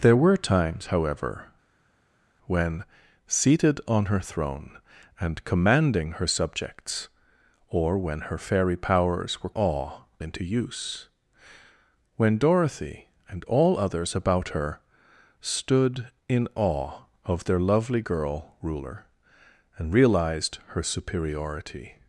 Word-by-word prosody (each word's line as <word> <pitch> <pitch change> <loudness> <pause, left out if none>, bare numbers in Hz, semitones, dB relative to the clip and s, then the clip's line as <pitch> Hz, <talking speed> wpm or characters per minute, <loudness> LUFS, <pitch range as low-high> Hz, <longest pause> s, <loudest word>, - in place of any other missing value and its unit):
There 115 0 +9
were 185 +8 +7
times, 95 - 0
however, 80 -6 -3 1.0
when 85 -2 -1 0.4
seated 150 +1 +5
on 110 -3 +2
her 100 -1 0
throne 75 -5 -7 0.4
and 80 -2 -5
commanding 95 - +3
her - - -4
subjects, - - -2 0.6
or 85 +3 0
when 80 -4 -4
her - - -4
fairy 95 -2 +1
powers 90 -1 0
were - - -8
awe - - -2 0.2
into 80 +5 -8
use, 115 +6 -4 1.1
when 110 -1 +4
Dorothy 160 +2 +1 0.2
and 85 -3 -11
all 160 +9 +4
others 85 -3 -2
about 90 -2 +1
her 75 -1 -4 0.6
stood 130 -2 +1 0.2
in 120 -2 +2
awe 85 -11 -2 0.2
of 90 -1 -3
their 90 -3 +2
lovely 110 +5 +2
girl 75 -7 -5
Ruler 75 -4 -8 0.7
and 80 0 -6
realized 85 -11 +4
her - - -5
superiority. 75 -2 -5
90 Hz, 110 wpm, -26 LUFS, 80-115 Hz, 1.1 s, There